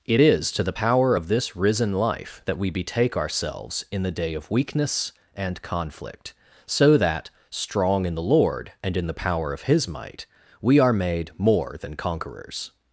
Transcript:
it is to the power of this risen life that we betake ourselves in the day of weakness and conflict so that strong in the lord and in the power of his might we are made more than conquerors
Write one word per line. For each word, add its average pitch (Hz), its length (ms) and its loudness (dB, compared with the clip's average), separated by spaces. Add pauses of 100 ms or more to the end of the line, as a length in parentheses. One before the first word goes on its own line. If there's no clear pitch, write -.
it 113 160 4
is 120 340 4
to 104 100 -2
the 90 100 -2
power 123 460 2
of 85 140 -2
this - 280 -2
risen 104 380 0
life - 520 -4
that 80 120 -2
we 95 120 -2
betake 104 460 -2
ourselves 76 760 -6
in 98 100 -2
the 92 100 0
day 82 220 -4
of 76 160 -8
weakness 143 640 -2 (240)
and 92 260 -4
conflict - 720 -8 (320)
so 147 320 6
that 82 320 0 (200)
strong 95 560 0
in 85 80 -2
the 82 80 -4
lord 85 500 2 (100)
and 90 160 -2
in 85 80 -2
the 80 80 -4
power 82 400 -2
of - 80 -10
his 147 260 2
might - 380 -12 (340)
we 135 200 6
are 127 120 6
made 87 460 0
more 92 420 2
than 78 160 -10
conquerors - 760 -6 (200)